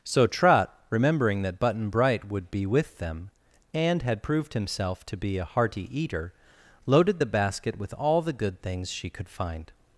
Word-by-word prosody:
So - - +5
Trot, - - +6 0.2
remembering 115 -4 +3
that 95 -1 -4
Button 110 -3 0
Bright 115 -1 +2
would 100 -3 -6
be 100 -2 -3
with 145 +10 +1
them 85 +3 -8 0.4
and 165 +2 +2
had 115 -5 -2
proved 150 0 -1
himself 95 -4 -3
to 110 - -8
be 95 0 -3
a 90 - -4
hearty 105 0 -1
eater, 130 - -5 0.5
loaded 170 +6 +5
the 150 - +3
basket 105 0 -1
with 100 -1 -9
all 155 +4 +2
the 165 -1 -3
good 105 -7 -4
things 90 -1 -6
she 90 - -6
could 90 - -12
find. 85 -5 -8
105 Hz, 180 wpm, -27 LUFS, 95-135 Hz, 0.5 s, Trot